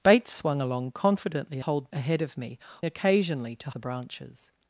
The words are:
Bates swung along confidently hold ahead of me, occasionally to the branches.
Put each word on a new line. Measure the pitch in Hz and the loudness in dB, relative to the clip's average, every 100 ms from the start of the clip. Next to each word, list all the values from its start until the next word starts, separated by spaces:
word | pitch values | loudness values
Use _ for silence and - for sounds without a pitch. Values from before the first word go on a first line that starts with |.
Bates | 190 233 - | 8 6 6
swung | - 156 143 | -4 -2 0
along | 127 127 127 | -2 -2 -4
confidently | - 196 202 190 156 - 135 | 0 2 2 0 -4 -6 -6
hold | 143 147 131 | -2 -4 -4
ahead | 147 131 160 | -6 -2 0
of | 156 - | -2 -6
me, | 120 123 - - | -10 -12 -18 -8
occasionally | 165 - 196 202 175 147 117 117 | -8 0 2 2 2 -4 -6 -10
to | 147 | -10
the | 131 | -8
branches. | 127 127 123 - - 127 - _ | -8 -8 -10 -14 -16 -18 -20 _